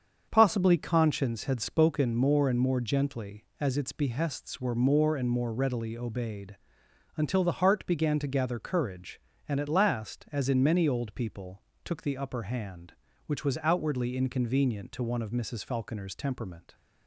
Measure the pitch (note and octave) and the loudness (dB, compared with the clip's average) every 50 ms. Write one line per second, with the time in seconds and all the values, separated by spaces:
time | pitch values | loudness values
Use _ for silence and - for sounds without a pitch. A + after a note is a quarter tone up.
0 | _ _ _ _ _ _ - A3 A3 F#3 - G3 F3+ F#3 F3 E3 - - E3+ E3 | _ _ _ _ _ _ 6 6 6 6 6 4 6 6 6 4 4 2 4 4
1 | D#3+ D#3 - - C#3 A#2+ A#2 G#2+ - - C3 A#2 - - _ D#3+ D#3+ E3 - - | 4 4 4 2 -2 -2 -2 -4 -2 -2 -2 -2 -4 -2 _ 4 4 4 4 2
2 | C3+ A#2+ A2+ A#2 B2+ C#3 D3 D3 C#3+ C3+ B2 A#2+ B2+ C3 C3 B2+ A#2+ G#2+ C#3 C#3 | 0 2 2 2 4 4 4 4 4 2 2 2 2 2 2 0 0 0 2 0
3 | C#3 C#3 - B2+ G#2 G2+ G2+ G#2+ _ _ _ _ D3+ C#3 B2 C#3+ C3 - - - | 0 0 -2 -6 -8 -8 -10 -14 _ _ _ _ -2 0 0 -2 -4 -4 -4 -2
4 | D3 C3 A2+ C3 E3 D#3+ - - _ - - - B2+ B2 A#2 A#2+ B2 C3+ C#3+ D3+ | -2 -2 0 -2 -4 -4 -4 -8 _ -14 -10 -4 -4 -2 2 2 4 4 6 4
5 | D#3 D#3 D#3 C#3 B2 B2 A#2+ B2 A#2+ A#2 A2 A#2 C3+ C3+ B2 A#2 A#2 A2 A2+ A#2 | 4 2 2 0 0 0 0 0 -2 -2 -2 0 0 0 0 -2 -4 -4 -6 -6
6 | A#2+ A#2+ G#2+ B2 A#2+ A2+ G#2+ G2+ G2+ F#2+ G#2 _ _ _ _ _ _ _ _ _ | -6 -4 -4 -4 -4 -4 -6 -8 -10 -12 -14 _ _ _ _ _ _ _ _ _
7 | _ _ _ - D3+ - - F#3+ F3+ E3+ C#3 - F#3 F#3+ G#3 G3 - - F3 D3 | _ _ _ -4 -2 0 0 0 0 0 0 2 4 2 2 2 0 -4 0 0
8 | D#3+ D3+ D3+ D3 C#3+ C#3 C3 C3+ B2+ A#2+ B2 A2+ - - - F3 C#3 G2+ F#2 F2+ | 2 2 2 0 -2 0 0 0 0 0 -4 -6 -4 -2 -2 0 0 -2 -6 -10
9 | F#2 - - - _ _ _ _ _ - C#3+ C3+ D3 C#3+ D#3 F3+ G#3 G3 C3+ A2 | -14 -16 -18 -18 _ _ _ _ _ -4 -2 -2 0 0 2 2 2 2 0 -2
10 | G#2 - - - - - - C#3+ C3 C3 C3+ C3 C3 D3+ E3+ F3+ E3+ D3 B2+ A#2+ | -6 -10 -14 -18 -14 -6 -4 -2 0 2 2 4 4 4 4 4 4 2 2 0
11 | A#2+ A2 - - A#2+ A2 - G#2 F#2+ F2+ F#2 - _ _ _ _ _ - E3 - | -2 -6 -4 -4 -4 -4 -4 -8 -12 -12 -12 -16 _ _ _ _ _ -8 -8 -4
12 | - D3 C3+ C3 C#3 - - A#2+ G#2 F#2+ B2 A#2+ G#2+ G2 F#2 E2+ F2 E2+ - _ | -4 -4 -4 -4 -6 -6 -6 -6 -4 -4 -4 -4 -4 -6 -8 -12 -14 -18 -20 _
13 | _ _ _ _ _ - D3 - - C#3+ B2+ D3+ - D#3 F3 F3+ D3+ D#3 C#3 B2+ | _ _ _ _ _ -6 -6 -2 -2 -2 -2 0 0 0 0 0 0 -2 -2 -2
14 | B2 B2 B2 C3 C3 B2+ - B2+ B2 A2+ B2+ C#3 C#3 B2+ A2 G2+ G2 - - - | -2 -2 0 -2 -2 0 0 -2 -2 2 2 2 2 2 0 -2 -6 -10 -6 -6
15 | B2 A#2 A#2+ A#2 A2+ G#2 A2 B2 A2+ - A#2+ A2 - - B2+ A#2 A2 - A#2 G#2 | -4 -2 -2 -2 -4 -2 -4 -4 -4 -4 -8 -8 -6 -4 -4 -4 -4 -4 -6 -6
16 | G2 F#2+ - - - C#3 B2 - A#2 F#2+ E2+ E2+ _ - _ _ _ _ _ _ | -6 -8 -8 -6 -4 -4 -4 -4 -6 -8 -8 -12 _ -20 _ _ _ _ _ _
17 | _ | _